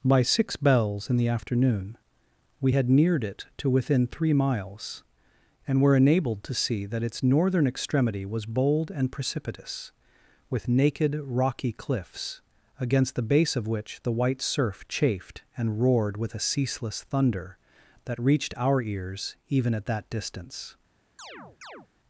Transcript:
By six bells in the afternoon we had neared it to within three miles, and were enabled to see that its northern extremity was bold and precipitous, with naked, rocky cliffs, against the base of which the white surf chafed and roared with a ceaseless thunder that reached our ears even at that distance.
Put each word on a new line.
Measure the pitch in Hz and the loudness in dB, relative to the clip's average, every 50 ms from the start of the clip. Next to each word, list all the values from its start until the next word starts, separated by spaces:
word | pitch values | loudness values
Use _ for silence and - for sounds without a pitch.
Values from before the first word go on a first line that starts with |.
| - | 4
By | 127 135 131 123 | 4 4 4 4
six | - - - - - - | 2 2 0 0 -2 -4
bells | - 143 143 131 123 110 104 104 104 - - | 0 2 4 4 4 2 0 -2 -4 -2 0
in | 127 | 0
the | 120 120 | 2 2
afternoon | 117 120 117 - - 123 120 131 131 113 101 95 101 113 _ _ _ _ _ _ _ _ _ _ _ _ _ | 0 0 -2 -4 -2 0 2 2 2 2 0 -4 -8 -12 _ _ _ _ _ _ _ _ _ _ _ _ _
we | 135 135 | 0 2
had | 127 139 127 120 | 2 2 4 4
neared | 131 139 160 180 175 143 113 | 4 6 6 4 2 0 -2
it | 101 95 - - - _ | -4 -8 -10 -16 -18 _
to | - - 139 | -4 -2 2
within | 127 131 123 - 147 127 123 | 2 2 2 2 2 2 2
three | 123 - - 160 160 151 | 0 -2 -2 0 2 4
miles, | 139 135 139 127 107 95 95 101 104 - - - - _ _ _ _ _ _ _ _ _ _ _ _ _ | 4 4 2 0 -2 -4 -8 -12 -14 -14 -14 -14 -16 _ _ _ _ _ _ _ _ _ _ _ _ _
and | - 135 135 | 0 2 4
were | 135 139 139 | 6 6 6
enabled | 131 131 143 156 185 160 123 110 104 - | 8 6 6 6 4 2 -2 -4 -4 -6
to | - 127 | -6 -4
see | - - - 120 101 101 | -4 -2 -2 -2 -4 -4
that | 101 113 117 117 | -4 -4 -4 -4
its | 117 - - | -4 -4 0
northern | - 127 131 151 180 190 180 180 151 | 2 4 4 4 4 2 2 2 2
extremity | 127 127 - - - - 143 127 113 98 98 98 | 0 0 -4 -6 -2 0 2 2 2 0 -4 -6
was | 98 107 113 104 | -4 -6 -6 -6
bold | 110 110 131 131 143 151 156 160 156 | -2 -2 0 2 2 2 0 -2 -4
and | 190 151 131 127 | -2 -2 -2 -2
precipitous, | - - 131 - - - _ - 107 - - - - - - - _ _ _ _ _ _ _ _ _ _ _ _ | -2 -6 -6 -6 -6 -6 _ -8 -10 -10 -12 -14 -14 -14 -14 -16 _ _ _ _ _ _ _ _ _ _ _ _
with | 131 117 - 123 | -4 -4 0 2
naked, | 120 127 135 151 - - 156 147 143 151 147 | 2 4 4 2 2 2 -2 -2 -2 -4 -6
rocky | 135 120 123 127 131 127 - - 120 - | -4 -2 0 0 0 -2 -2 -4 -4 -4
cliffs, | - - - 135 101 90 - - - - - - - _ _ _ _ _ _ _ - | -6 -4 -4 -4 -4 -4 -10 -14 -12 -12 -12 -12 -14 _ _ _ _ _ _ _ -6
against | 131 120 131 131 131 - - | -2 2 4 2 2 2 0
the | - 117 | -4 0
base | 110 139 151 165 - - | 2 4 4 4 2 0
of | 127 101 | -4 -2
which | 110 113 107 104 - - - - | -2 -4 -4 -4 -10 -16 -6 -4
the | 123 113 | -2 0
white | 113 123 127 131 131 | 0 0 0 -2 -2
surf | - - - - 131 104 95 - - | -6 -4 -2 0 0 -2 -2 -8 -12
chafed | - - - 156 135 104 90 - - - - _ _ _ | -10 -2 0 2 2 0 -2 -8 -14 -20 -20 _ _ _
and | - 117 113 107 107 | -4 -2 -2 0 2
roared | 120 131 127 117 107 104 101 | 2 4 4 4 2 0 -2
with | 104 113 107 - | -4 -6 -6 -4
a | 107 - | -6 -4
ceaseless | - - 147 139 123 - - 123 110 - - - | -4 -2 -2 -2 -4 -4 -8 -8 -8 -8 -8 -8
thunder | _ - 139 135 127 104 92 85 92 - _ _ _ _ _ _ _ _ _ _ | _ 0 2 2 2 2 0 -8 -10 -16 _ _ _ _ _ _ _ _ _ _
that | 127 120 - 120 | -8 -6 0 2
reached | 135 147 143 - - - | 2 2 2 0 -6 -6
our | 127 123 135 139 131 | -2 0 2 2 2
ears | 117 107 101 95 92 92 95 95 - - - _ _ _ | 0 -2 -4 -4 -4 -6 -8 -8 -10 -12 -12 _ _ _
even | 139 135 117 120 113 | 0 0 2 2 -2
at | 107 101 | -2 -2
that | - 113 107 - _ | -4 -4 -4 -4 _
distance. | - 110 - - - 98 85 - - - - - - _ _ _ _ _ _ _ _ - 784 - - - - - - _ - - 440 - - _ _ _ _ | -8 -6 -6 -8 -10 -12 -14 -12 -14 -16 -16 -16 -20 _ _ _ _ _ _ _ _ -20 -18 -18 -16 -18 -18 -20 -20 _ -20 -18 -18 -18 -20 _ _ _ _